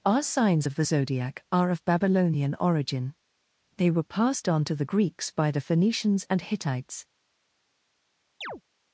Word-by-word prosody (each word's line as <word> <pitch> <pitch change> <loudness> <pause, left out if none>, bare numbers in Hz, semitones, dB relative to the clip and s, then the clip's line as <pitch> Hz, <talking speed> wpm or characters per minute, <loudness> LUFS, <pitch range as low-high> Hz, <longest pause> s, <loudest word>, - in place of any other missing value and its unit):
Our 210 +9 +3
signs 210 - +2
of 140 -1 -4
the 160 - +1
Zodiac 135 -4 -1
are 180 0 +2
of 170 -3 -3
Babylonian 175 -5 +2
origin. 140 -5 -1 0.6
They 175 -2 +4
were 165 -1 +1
passed 230 - -1
on 160 -4 +2
to 160 - -3
the 145 -1 -3
Greeks 190 +4 -1
by 150 -2 0
the 145 - -2
Phoenicians 195 - +1
and 185 -3 +1
Hittites. 145 -12 -5
165 Hz, 140 wpm, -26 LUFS, 145-190 Hz, 0.6 s, They